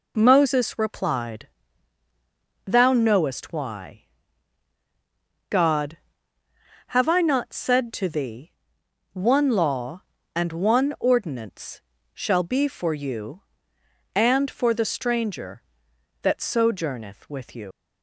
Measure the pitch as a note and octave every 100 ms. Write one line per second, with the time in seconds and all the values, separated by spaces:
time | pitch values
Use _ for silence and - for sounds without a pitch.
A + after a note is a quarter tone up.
0 | _ G#3+ A3+ C#4 C#4+ C4 A#3+ - A3 -
1 | F3 C3 A#2 A2 - _ _ _ _ _
2 | _ _ _ _ _ _ - A#3+ B3+ B3+
3 | A3+ G#3 D3 - - E3 B2+ G#2 F2 G2
4 | _ _ _ _ _ _ _ _ _ _
5 | _ _ _ _ _ G3 E3 D3+ D3 D#3+
6 | _ _ _ _ _ _ _ - _ B3+
7 | B3+ F4 E4 C4+ - - - B3+ A#3+ -
8 | F#3 D#3 C3 A2 D#3 _ _ _ _ _
9 | _ F#3 G3+ C#4 C#4+ G#3+ D#3 C3+ B2 F3+
10 | _ _ _ E3+ F3 E3 G3 A#3+ C#4 -
11 | B3+ B3 F3 B2+ A2 - - - _ _
12 | _ - - F#3 F3 C4 C#4+ - E3+ D3+
13 | C#3 A#2 G#2+ F3+ _ _ _ _ _ _
14 | _ G3 A#3 C4+ C#4 - A#3+ A3 A3 -
15 | B3 A#3+ A3 - F#2 G#2+ _ _ _ _
16 | _ _ F#3+ - - A#3 A#3 G3 D#3+ B2
17 | G#2+ G2 - C#3+ B2+ B2 G#2 - _ _